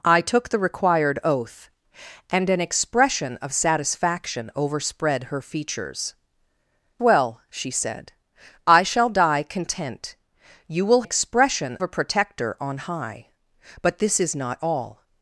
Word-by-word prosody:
"I 170 0 +7
took 240 +7 0
the 230 - 0
required 170 -6 +2
oath, 130 -8 -2 0.6
and 185 +1 +1
an 185 -2 +2
expression 175 - +1
of 140 -1 -10
satisfaction 160 -4 0
overspread 145 -1 -2
her 140 +2 -6
features. 150 +3 -6 0.8
"'Well,' 130 - +4
she 130 - -6
said; 125 - -4 0.5
'I 170 +1 +9
shall 235 +5 +2
die 165 -8 +3
content. 165 - -7 0.5
You 180 +4 -2
will 245 +3 +6
expression 235 - +1
a 180 - -1
protector 200 +3 -2
on 140 -1 -6
high. 165 +2 -9 0.5
But 175 0 0
this 215 -1 +3
is 175 -4 0
not 130 -3 -6
all. 125 -10 -4
165 Hz, 125 wpm, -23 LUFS, 140-185 Hz, 0.8 s, I